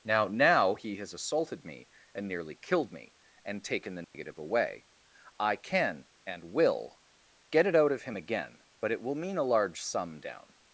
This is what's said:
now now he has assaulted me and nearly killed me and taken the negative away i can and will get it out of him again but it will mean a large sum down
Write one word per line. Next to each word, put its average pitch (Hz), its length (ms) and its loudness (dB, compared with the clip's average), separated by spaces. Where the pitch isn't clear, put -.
now 107 240 4
now 113 480 4
he 107 200 -8
has 98 180 -10
assaulted 147 500 -4
me 69 240 -16
and 101 120 -6
nearly 85 280 -6
killed 147 360 -2
me 65 220 -18
and 101 180 -8
taken 101 300 -6
the 87 80 -8
negative 76 360 -14
away 78 500 -2
i 104 160 2
can 104 520 -2
and 87 200 -10
will 87 560 2
get 165 160 6
it 175 80 2
out 151 160 8
of 131 120 -2
him - 140 -6
again 80 440 -6
but 107 120 0
it 113 100 -2
will 131 140 -4
mean 180 220 -4
a 147 60 0
large 107 380 2
sum 82 400 -6
down - 320 -14